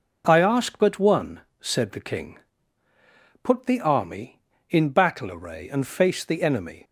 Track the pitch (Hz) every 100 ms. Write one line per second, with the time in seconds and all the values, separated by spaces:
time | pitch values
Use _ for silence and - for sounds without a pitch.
0 | _ _ - 165 185 240 - - 208 202
1 | 202 165 85 82 _ _ - - 110 107
2 | - 92 73 - _ _ _ _ _ _
3 | _ _ _ _ - 254 - 247 156 135
4 | 87 95 120 _ _ _ _ 170 151 135
5 | 175 - 104 87 85 80 87 139 127 -
6 | 185 - - 165 160 123 90 - _